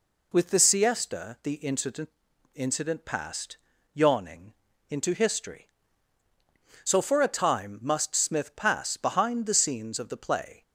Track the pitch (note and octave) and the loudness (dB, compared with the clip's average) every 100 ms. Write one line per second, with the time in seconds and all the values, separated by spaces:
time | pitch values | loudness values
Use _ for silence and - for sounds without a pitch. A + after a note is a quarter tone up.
0 | _ _ _ F3+ F3 F#3+ - G3 A3 A#3 | _ _ _ 0 2 4 4 6 2 2
1 | - F2+ F#2+ A#2+ D3 D3 C#3 C3+ C3+ A#2+ | -6 -8 -10 -8 -6 -4 -4 -4 -4 -6
2 | D#3 _ _ _ _ - C3 - D3+ D#3+ | -12 _ _ _ _ -6 -4 -2 -4 -4
3 | - G#2 D#2 - - - _ _ _ C#3+ | -4 -6 -6 -10 -12 -18 _ _ _ 4
4 | D3+ B2 E2+ D#2+ G2 _ _ _ _ D3 | 6 6 -2 -16 -20 _ _ _ _ -4
5 | F3+ F3+ G#3+ - - - _ _ _ _ | -2 2 0 0 -8 -16 _ _ _ _
6 | _ _ _ _ _ _ _ - - F#3+ | _ _ _ _ _ _ _ -10 2 2
7 | - C#4+ C4+ - E3+ A#2 G2+ G2+ B2 D3+ | 2 2 2 2 0 0 -4 -8 -2 -2
8 | - - - D#3 - - G#3+ D3+ - - | 0 -2 0 -2 -2 -2 -2 0 -4 -2
9 | B2+ F3+ A3+ A#3+ A3 G3+ - A#2+ A2 A2 | 0 2 0 -2 0 2 2 -2 -6 -8
10 | A2+ B2 - B2+ - - _ | -8 -10 -2 -2 -4 -20 _